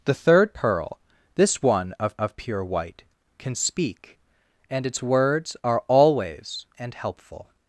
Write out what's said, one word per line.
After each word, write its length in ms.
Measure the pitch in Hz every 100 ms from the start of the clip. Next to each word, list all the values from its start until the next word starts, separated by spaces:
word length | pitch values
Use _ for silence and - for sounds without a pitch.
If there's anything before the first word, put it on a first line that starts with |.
The 80 | -
third 380 | 135 - 175 214
pearl 460 | - 117 90 78 - _ _ _
this 260 | - 196 -
one 320 | 131 101 90 -
of 180 | 107 -
of 180 | 107 -
pure 280 | - 101
white 400 | 92 90 85 - _ _ _ _
can 180 | 131 120
speak, 600 | - - 143 - - _ _ _ _ _ _
and 160 | 135 131
its 160 | -
words 540 | 127 131 135 156 165 -
are 180 | 120 117 -
always 800 | 131 151 139 90 76 - - - -
and 160 | 123
helpful." 560 | - 107 - _ 78 - _